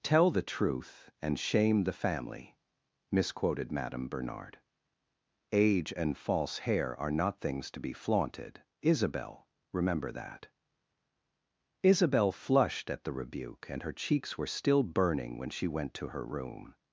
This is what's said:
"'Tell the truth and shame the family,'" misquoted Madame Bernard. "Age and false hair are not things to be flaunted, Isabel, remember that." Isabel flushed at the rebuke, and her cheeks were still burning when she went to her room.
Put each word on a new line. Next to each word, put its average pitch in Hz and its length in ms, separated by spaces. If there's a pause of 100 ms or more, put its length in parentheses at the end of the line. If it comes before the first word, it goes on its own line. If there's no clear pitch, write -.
"'Tell 165 280
the 101 100
truth - 720 (100)
and 76 160
shame 107 460
the 90 100
family,'" 62 600 (560)
misquoted 80 600
Madame 65 360
Bernard. 60 500 (920)
"Age 101 440
and 78 220
false 80 420
hair 71 400
are 76 120
not 85 300
things 67 320
to 67 100
be 65 120
flaunted, 80 720 (180)
Isabel, 78 680 (260)
remember 87 380
that." 53 360 (1400)
Isabel 139 480
flushed - 600
at 71 120
the 73 100
rebuke, 64 560
and 69 140
her 80 100
cheeks - 440
were 73 100
still 139 360
burning 80 540
when 65 120
she - 180
went 73 280
to 71 140
her 69 160
room. 57 500 (180)